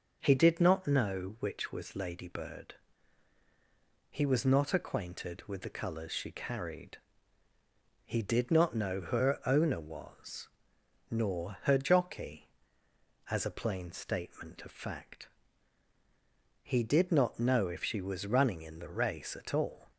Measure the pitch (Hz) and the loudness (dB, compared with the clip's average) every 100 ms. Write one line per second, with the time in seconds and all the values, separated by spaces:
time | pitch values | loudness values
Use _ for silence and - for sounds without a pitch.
0 | _ _ - 131 165 165 175 185 - 139 | _ _ 4 8 6 8 4 4 2 2
1 | 104 95 92 110 104 - - 101 - 98 | 2 -2 -6 -4 -6 -6 -8 -8 -8 -6
2 | 90 85 90 - 78 80 80 - _ _ | -6 -6 -10 -8 -8 -10 -14 -20 _ _
3 | _ _ _ _ _ _ _ _ _ _ | _ _ _ _ _ _ _ _ _ _
4 | _ - 143 127 131 135 147 180 - 120 | _ -2 0 2 4 4 4 -2 0 -4
5 | 90 90 90 87 - 98 104 - 98 80 | -4 -6 -8 -8 -8 -6 -6 -6 -6 -4
6 | 82 - 85 - - 120 85 78 82 - | -6 -6 -8 -8 -6 -4 -6 -8 -12 -18
7 | _ _ _ _ _ _ _ _ _ _ | _ _ _ _ _ _ _ _ _ _
8 | _ 117 101 120 120 160 165 117 98 95 | _ -4 2 0 4 4 4 2 0 -2
9 | 90 117 131 143 - 139 165 92 78 78 | -2 2 2 0 2 2 2 0 -4 -10
10 | - - - - - _ _ _ _ _ | -10 -16 -14 -12 -14 _ _ _ _ _
11 | _ 113 107 87 90 101 - 135 135 180 | _ 0 0 0 -4 -2 2 2 6 4
12 | 180 - 76 80 - _ _ _ _ _ | 4 -8 -10 -10 -20 _ _ _ _ _
13 | _ _ - 107 104 - 113 95 90 - | _ _ -4 -2 -2 -2 -4 -2 -6 -10
14 | - 95 87 - 82 - - - - 82 | -4 -4 -4 -12 -14 -12 -16 -10 -8 -8
15 | - - - _ _ _ _ _ _ _ | -12 -20 -20 _ _ _ _ _ _ _
16 | _ _ _ _ _ _ - 123 113 151 | _ _ _ _ _ _ -2 -2 4 2
17 | 180 156 123 - 120 127 92 87 - 104 | 4 4 2 2 2 2 2 -2 -4 -4
18 | 95 92 101 123 135 85 80 80 78 92 | -4 -4 2 4 4 0 -10 -10 -8 -2
19 | 120 80 - - - 147 131 - - | -2 -2 -10 -12 -4 -2 -2 -8 -20